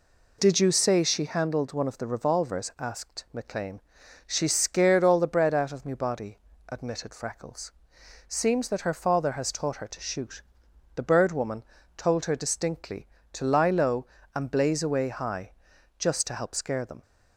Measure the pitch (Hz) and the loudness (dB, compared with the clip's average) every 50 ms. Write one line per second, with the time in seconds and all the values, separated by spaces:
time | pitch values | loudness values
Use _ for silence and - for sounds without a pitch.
0 | _ _ _ _ _ _ _ - 196 196 170 - 190 185 175 - - 208 190 180 | _ _ _ _ _ _ _ 4 4 4 6 6 4 4 4 4 4 4 4 4
1 | 165 - - - 151 - - 175 160 160 156 151 143 135 - 147 139 135 - - | 4 2 0 -2 -2 -4 -2 -2 -2 0 0 -2 -2 -2 -2 -2 -2 -2 -4 -6
2 | 127 117 123 117 - 147 160 180 170 123 101 90 - - _ - 135 120 113 - | -4 -4 -4 0 2 2 2 2 0 -2 -4 -6 -6 -8 _ -8 -8 -8 -8 -10
3 | - _ _ - - _ - 120 - - - 113 101 98 95 104 _ _ _ - | -14 _ _ -18 -16 _ -12 -12 -12 -6 -6 -6 -6 -6 -8 -14 _ _ _ -20
4 | - - - - _ - - - 165 151 - - - - - 185 180 185 185 185 | -20 -20 -20 -20 _ -6 -4 -2 0 0 0 0 0 0 2 4 6 6 6 6
5 | 175 180 180 175 170 160 - 170 160 156 151 147 143 139 143 131 - 143 131 - | 6 6 6 4 2 2 2 2 2 4 2 0 0 -2 -6 -12 -10 -10 -6 -4
6 | 127 123 120 - 107 101 107 _ _ - - - - - 127 - 131 120 113 - | -4 -4 -4 -6 -8 -14 -14 _ _ -20 -20 -20 -14 -12 -12 -8 -8 -8 -8 -8
7 | - - - - - 110 - _ - - - - - - _ _ - _ _ - | -10 -14 -12 -10 -10 -10 -10 _ -18 -16 -14 -14 -16 -16 _ _ -20 _ _ -20
8 | - - - - - _ - - - 220 240 254 240 - 202 185 - 175 160 - | -20 -20 -20 -20 -14 _ -6 0 2 2 2 2 0 -2 -6 -2 -2 -4 -4 0
9 | - 180 180 175 156 143 123 139 127 - - - - 147 131 - 110 104 - - | 2 2 2 4 2 0 -2 -2 -6 -6 -6 -4 -4 -4 -4 -6 -12 -12 -12 -12
10 | - - - 147 127 - - - _ _ _ _ _ _ _ - _ _ - - | -10 -8 -6 -6 -6 -8 -10 -18 _ _ _ _ _ _ _ -20 _ _ -8 -8
11 | 123 - 165 170 185 185 170 143 120 110 107 113 - _ - - _ _ _ - | 2 4 6 6 6 4 2 -2 -2 -2 -4 -8 -10 _ -20 -20 _ _ _ -2
12 | - 175 165 165 - - 151 135 151 - - - - 165 165 - - - 101 98 | 0 2 2 2 0 -2 -4 -2 -2 -4 -4 -2 -2 -2 -2 -4 -8 -12 -12 -12
13 | - _ _ _ _ _ - - 135 131 139 147 160 180 185 175 147 127 120 123 | -12 _ _ _ _ _ -10 -4 0 2 4 4 4 4 4 4 2 2 0 -2
14 | 131 _ _ - - _ _ 143 139 127 - 135 139 151 160 147 165 151 143 135 | -6 _ _ -20 -20 _ _ -6 -4 0 2 2 4 4 2 0 -2 0 0 0
15 | 131 131 117 - 131 117 101 92 92 - - _ _ _ _ _ _ _ _ _ | -2 -2 -4 -6 -6 -4 -4 -6 -8 -12 -18 _ _ _ _ _ _ _ _ _
16 | - 175 147 - - - 123 110 120 - - - - - 135 131 123 - - - | -2 0 0 0 -4 -4 -4 -6 -6 -6 -6 -8 -4 -2 -4 -4 -4 -6 -10 -18
17 | _ _ _ _ _ _ _ | _ _ _ _ _ _ _